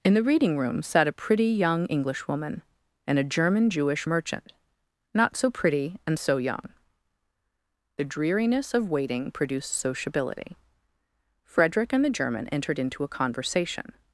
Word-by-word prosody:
In 190 +2 +6
the 220 - +4
reading 275 - +4
room 130 -3 -1
sat 160 -3 +4
a - - +2
pretty 220 +8 +2
young 175 -7 +2
Englishwoman 145 -1 -3 0.4
and 140 0 +2
a - - +3
German 175 +11 +3
Jewish 145 -4 0
merchant, 165 0 -3 0.6
not 230 +1 +3
so 260 -2 +3
pretty 170 - -1
and 160 0 -1
so - - +2
young. 130 0 -4 1.2
The 145 - -2
dreariness 205 - 0
of 235 -4 +1
waiting 135 -4 -2
produced 135 -2 -4
sociability. 130 -1 -3 0.9
Frederick 215 +9 +2
and 265 +1 +4
the 295 - +3
German 120 - -2
entered 145 +1 -2
into 130 +2 -3
a - - -7
conversation. 135 +6 -2
160 Hz, 145 wpm, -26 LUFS, 140-215 Hz, 1.2 s, In